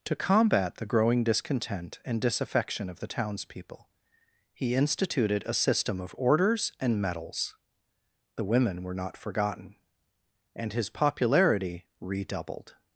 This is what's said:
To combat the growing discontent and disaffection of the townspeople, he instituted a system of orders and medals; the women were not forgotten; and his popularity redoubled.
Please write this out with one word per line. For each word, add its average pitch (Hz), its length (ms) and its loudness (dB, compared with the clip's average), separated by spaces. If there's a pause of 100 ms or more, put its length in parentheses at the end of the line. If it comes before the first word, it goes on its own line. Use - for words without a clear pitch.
To - 100 0
combat 190 600 2
the 110 100 -6
growing 117 380 4
discontent 110 800 -2
and 117 180 -2
disaffection 117 680 -2
of 90 100 -12
the 104 80 -6
townspeople, - 800 -8 (680)
he 123 220 0
instituted 113 720 2
a 117 80 -4
system 107 480 0
of 92 160 -10
orders 175 640 2
and 117 220 0
medals; 85 560 -6 (760)
the 117 80 -2
women 101 400 2
were 92 100 -6
not 92 240 -6
forgotten; 104 580 -4 (800)
and 110 180 -6
his 110 160 -2
popularity 120 960 2 (140)
redoubled. 95 760 -6 (200)